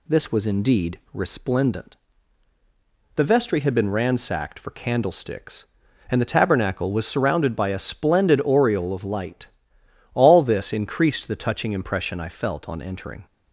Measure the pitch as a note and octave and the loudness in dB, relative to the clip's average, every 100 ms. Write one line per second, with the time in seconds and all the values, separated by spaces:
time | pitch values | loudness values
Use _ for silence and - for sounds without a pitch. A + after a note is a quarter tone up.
0 | - D#3 - A2 G#2+ G2 A2+ A2+ E2+ F2 | 0 0 0 -2 0 0 2 2 0 -6
1 | _ G#2 F#2 - - B2 C3+ F2+ - _ | _ -8 -8 -6 -2 0 0 -2 -12 _
2 | _ _ _ _ _ _ _ _ _ _ | _ _ _ _ _ _ _ _ _ _
3 | _ - D3 A#3+ - D3+ C#3 A#2+ G#2 G#2 | _ -2 2 2 2 0 2 0 0 0
4 | B2 B2 - E2 D2 - - - - A#2+ | 0 0 -2 -6 -6 -12 -16 -8 -4 -2
5 | G2+ - - - - - - _ _ _ | -2 -6 -12 -12 -14 -20 -20 _ _ _
6 | - B2+ A#2+ E3 F#3+ C#3+ G2+ F2+ G2 G#2 | -2 0 2 2 4 4 2 -2 -2 -2
7 | - D3 C3+ E3 C#3 A2 G2 G2 - - | -2 0 2 2 0 0 -2 -2 -6 -4
8 | D3+ F3 G3 C#3 C#3 C#3 B2+ G2+ F2 F#2 | 0 2 4 2 4 4 4 2 -2 -6
9 | G2 G2+ F2+ - - _ _ _ _ _ | -6 -6 -8 -12 -20 _ _ _ _ _
10 | _ - C3+ F3 C3 G2+ - A2 G#2 - | _ 4 8 8 6 0 0 -4 -4 0
11 | D#3+ - - G#2+ - G#2+ A2 G2 - F#2+ | 0 0 -6 -6 -4 -4 -4 -4 -4 -4
12 | - F2 E2 - G#2+ D2+ - E2 F2+ F#2 | -4 -8 -10 -6 -6 -6 -10 -10 -8 -10
13 | - - G2 _ _ | -10 -14 -18 _ _